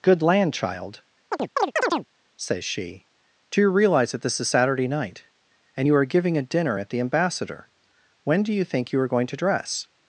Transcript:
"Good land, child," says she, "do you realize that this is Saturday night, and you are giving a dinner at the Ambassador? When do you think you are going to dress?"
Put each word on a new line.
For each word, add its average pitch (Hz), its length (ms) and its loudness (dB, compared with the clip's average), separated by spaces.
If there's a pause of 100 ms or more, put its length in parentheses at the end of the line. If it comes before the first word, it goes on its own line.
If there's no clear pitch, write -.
"Good 180 200 6
land, 180 320 4
child," 92 480 -8 (1300)
says 90 300 -4
she, 90 400 -8 (460)
"do 202 100 2
you 202 80 6
realize 180 440 4
that 117 100 -8
this - 160 -2
is 117 100 -4
Saturday 131 400 2
night, 127 380 -6 (500)
and 135 140 0
you 147 100 4
are 139 80 4
giving 175 320 0
a 143 60 0
dinner 131 380 -2
at 101 120 -6
the 120 100 -4
Ambassador? 127 680 -2 (540)
When 165 180 2
do 214 100 -2
you 202 120 -2
think 127 280 -4
you 135 80 0
are 131 140 0
going 123 140 0
to - 80 -10
dress?" - 500 -4 (220)